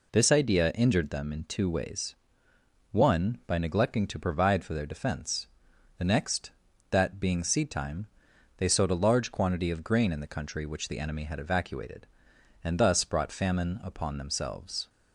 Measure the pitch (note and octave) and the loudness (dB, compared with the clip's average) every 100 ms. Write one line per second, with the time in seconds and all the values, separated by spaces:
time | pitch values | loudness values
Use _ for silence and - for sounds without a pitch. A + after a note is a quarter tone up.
0 | _ G#2 - D3+ B2+ F2+ E2 - B2 F#2 | _ 2 4 4 4 4 4 4 4 4
1 | D2 D2 D2 D2+ D#2+ - F#2+ D#2+ - - | 0 -4 -6 -8 -6 -2 0 0 -4 -8
2 | - - _ _ _ _ _ _ _ G#2 | -10 -12 _ _ _ _ _ _ _ 2
3 | C#3 E2 G2 A#2+ - E2+ E2 F#2+ B2 A#2 | 4 4 0 -4 -4 -2 0 0 0 0
4 | G2 E2 F2+ D#2 F#2+ G2 - D#2 D2 - | -4 -2 -4 2 4 2 0 -6 -6 -4
5 | B2+ - - - - _ _ _ _ _ | -4 -4 -6 -8 -8 _ _ _ _ _
6 | F2+ A#2+ - - - _ _ _ _ F#2+ | 2 2 0 -8 -8 _ _ _ _ 2
7 | F#2+ G2 F#2+ F2 E2+ - D#3 D#2+ C#2+ D#2+ | 2 0 0 0 0 -2 -2 -4 -6 -8
8 | G#2+ _ _ _ _ _ F#2 - F#2+ F2+ | -10 _ _ _ _ _ 0 2 2 4
9 | G2+ B2 A#2 - F#2+ F2 F2 E2 - A2+ | 4 4 0 -2 0 2 -2 -2 0 2
10 | G#2+ D2+ D2 - D2 D#2+ D2+ D2+ - A#1+ | 2 -2 -6 -8 -6 -6 -6 -8 -6 -6
11 | D2+ D2+ D2 D2 D2+ F#2 F2 C2+ - - | -4 -4 -6 -8 0 0 0 -8 -8 -14
12 | - _ _ _ _ _ E2 E2+ G#2+ F2 | -18 _ _ _ _ _ -2 4 4 4
13 | - D#2+ C#2+ - F#2+ F2+ F2 F2 - - | 0 -2 -2 -2 0 0 -2 -4 -8 -6
14 | D#2 C#2+ C#2+ - C2+ G1+ - - - _ | -6 -6 -6 -4 -4 -8 -10 -10 -10 _
15 | _ | _